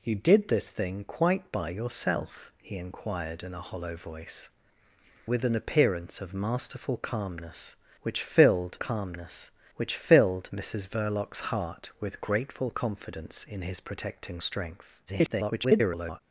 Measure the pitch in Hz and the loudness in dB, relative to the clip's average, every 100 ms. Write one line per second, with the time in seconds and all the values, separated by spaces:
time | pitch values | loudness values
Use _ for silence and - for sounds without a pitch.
0 | - 104 - 208 202 110 - - 92 98 | -4 0 6 6 6 0 0 -4 -4 -4
1 | 101 - 170 185 - 101 80 92 120 - | -10 0 2 2 -2 -4 -4 -4 -6 -4
2 | - 87 - - - _ - 98 90 - | -2 -2 -4 -14 -20 _ -10 -8 -8 -8
3 | 110 92 80 82 92 90 - 90 85 82 | -6 -4 -4 -6 -8 -10 -8 -8 -6 -8
4 | - 80 80 - - _ _ _ _ _ | -10 -12 -8 -8 -10 _ _ _ _ _
5 | _ - - 120 120 113 - 156 123 87 | _ -16 -2 0 2 0 2 6 6 4
6 | 87 - 92 95 104 123 - - - 120 | -6 -10 -6 -2 0 -2 -4 -6 -4 -4
7 | - 113 98 85 82 - - - _ _ | -2 -2 -2 -6 -10 -10 -12 -14 _ _
8 | 117 - - - 139 90 90 - - 110 | -6 -6 2 8 8 8 0 -6 -4 -2
9 | 95 87 85 - - _ - - 120 - | -4 -6 -10 -12 -14 _ -20 -6 -4 -4
10 | - 156 101 92 - 98 - 107 95 110 | 8 8 10 2 -6 -8 -4 -6 -4 -2
11 | 107 104 104 - - 110 85 - - - | -2 -2 -4 -8 -4 -2 -2 -6 -14 -6
12 | 101 - - 104 139 - 127 - 113 101 | -6 -6 0 0 0 -4 -4 0 -2 -2
13 | - 80 80 - - 101 87 92 - 101 | -8 -10 -10 -10 -8 -6 -4 -6 -8 -6
14 | 101 - - 87 - - 85 82 - - | -6 -8 -8 -6 -4 -4 -4 -8 -20 -20
15 | - 98 165 104 104 110 127 214 104 85 | -8 0 2 2 0 0 4 6 4 0
16 | 85 - _ | -6 -8 _